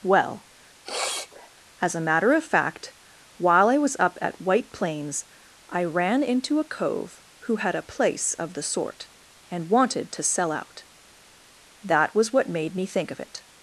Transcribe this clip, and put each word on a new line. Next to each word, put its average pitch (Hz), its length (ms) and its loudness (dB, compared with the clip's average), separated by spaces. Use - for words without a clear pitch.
"Well, 185 440 2
as 180 140 0
a 165 140 -2
matter 165 240 4
of 320 120 2
fact, - 520 -2
while 175 320 6
I 262 100 4
was 285 220 0
up 180 200 2
at - 220 -6
White 185 300 0
Plains, 151 540 -6
I 180 140 -2
ran 180 400 0
into 254 340 0
a 311 60 0
cove - 580 -6
who 226 100 0
had 185 200 -2
a 147 80 -4
place - 500 -2
of 170 200 -8
the 147 100 -8
sort - 460 -6
and 170 200 -6
wanted 226 420 2
to 156 100 -8
sell 165 300 0
out. - 340 -8
That 160 320 2
was 220 180 2
what 269 160 2
made 165 280 -4
me 185 100 -2
think 170 240 -4
of 135 80 -10
it." - 240 -14